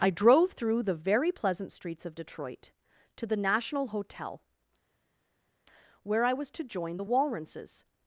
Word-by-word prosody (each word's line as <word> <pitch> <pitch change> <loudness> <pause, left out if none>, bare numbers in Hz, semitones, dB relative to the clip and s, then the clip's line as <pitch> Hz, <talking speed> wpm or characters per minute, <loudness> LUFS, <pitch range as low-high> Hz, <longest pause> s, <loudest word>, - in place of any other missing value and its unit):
I 190 - +7
drove 250 - +7
through 230 0 0
the 190 -4 0
very 210 - +2
pleasant 195 - -2
streets 170 0 -4
of 160 - -12
Detroit 165 0 -10 0.5
to 230 - -6
the 220 0 0
National 230 +7 +1
Hotel, 205 -1 -7 1.6
where 220 +3 +2
I 250 - +3
was 285 +1 -3
to 325 - -6
join 175 -8 -6
the 200 +2 -6
Walrences. 240 - -1
215 Hz, 150 wpm, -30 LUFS, 190-250 Hz, 1.6 s, I